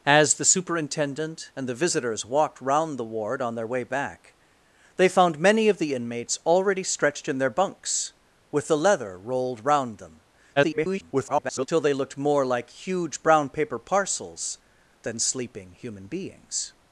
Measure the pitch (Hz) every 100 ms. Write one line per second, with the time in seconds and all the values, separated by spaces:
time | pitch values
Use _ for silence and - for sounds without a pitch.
0 | - 151 147 - 147 190 180 170 147 -
1 | 143 135 156 160 - - 127 120 165 156
2 | 123 104 101 139 147 - 131 147 160 131
3 | 113 110 107 131 123 113 113 127 117 131
4 | 123 82 _ _ _ _ _ _ _ -
5 | 185 190 180 147 185 220 214 185 156 127
6 | 117 120 117 - 160 180 196 190 180 -
7 | 147 - - 135 135 117 190 - - -
8 | - _ _ _ _ 147 - 156 180 185
9 | 107 90 107 127 127 120 117 147 123 101
10 | 87 80 _ _ _ 143 151 151 160 196
11 | - 135 - 147 131 - 131 165 143 139
12 | 135 139 143 143 131 123 120 - - 185
13 | 165 - 160 156 139 - 147 117 - 190
14 | 190 - 92 85 - - _ _ _ _
15 | 123 113 - 131 120 110 92 90 123 101
16 | 98 175 160 76 _ - - _ _